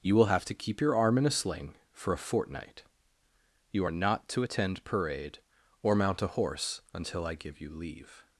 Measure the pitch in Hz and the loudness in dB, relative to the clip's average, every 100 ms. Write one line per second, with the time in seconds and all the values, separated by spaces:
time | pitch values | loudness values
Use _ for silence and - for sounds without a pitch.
0 | 95 107 107 92 - - - 104 147 113 | 6 6 6 4 0 -8 -6 0 2 4
1 | 113 123 143 - 98 80 73 - _ - | 6 6 4 2 -2 -4 -8 -14 _ -6
2 | - 85 - - - 67 - - _ _ | -2 -2 0 -2 -2 -8 -10 -18 _ _
3 | _ _ _ _ _ _ _ 101 90 85 | _ _ _ _ _ _ _ -2 0 0
4 | 98 110 - - 123 - 95 92 - 101 | 0 0 -2 -4 -2 -2 -2 -4 -4 -4
5 | 80 71 73 - _ _ _ _ 107 104 | -2 -4 -8 -14 _ _ _ _ 2 4
6 | 98 92 95 - 87 - - - _ 85 | 2 0 -2 -2 -2 -4 -8 -10 _ -10
7 | - 90 82 82 76 73 76 80 87 - | -8 -6 -6 -8 -12 -12 -12 -10 -10 -12
8 | - - _ | -18 -20 _